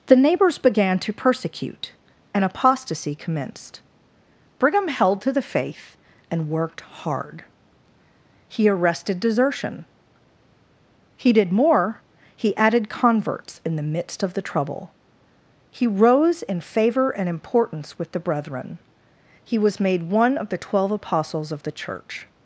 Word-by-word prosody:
The 260 - +10
neighbors 335 +6 +5
began 205 -7 +3
to 215 - -4
persecute, 255 +3 -2 0.4
and 200 -1 +2
apostasy 210 - +1
commenced. 155 -4 -8 0.8
Brigham 405 -2 +3
held 200 - +2
to 265 - 0
the 275 0 0
faith - - -6 0.3
and 165 -2 -3
worked 160 +1 -3
hard. - - -8 1.0
He 215 -3 +2
arrested 180 -1 +1
desertion. 245 +6 0 1.3
He 250 - +4
did 215 -6 +4
more, 245 - +3 0.3
he 215 -3 -1
added 220 0 +4
converts 225 -1 0
in 160 0 -3
the 150 - -4
midst 165 +7 -5
of 185 -2 -1
the 195 - -3
trouble. - - -5 0.8
He 245 - -1
rose 250 - +5
in 195 -3 -4
favor 235 - +1
and 195 -6 -3
importance 165 -2 -2
with 170 -1 -7
the 180 - -4
brethren. 150 -3 -6 0.6
He 235 - -2
was 210 -2 +1
made 185 -4 0
one 235 +7 +3
of 215 - -6
the 185 - -3
Twelve 195 +2 -1
Apostles 160 -6 -3
of 150 -2 -8
the 150 - -6
Church. - - -10
205 Hz, 135 wpm, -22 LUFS, 170-245 Hz, 1.3 s, The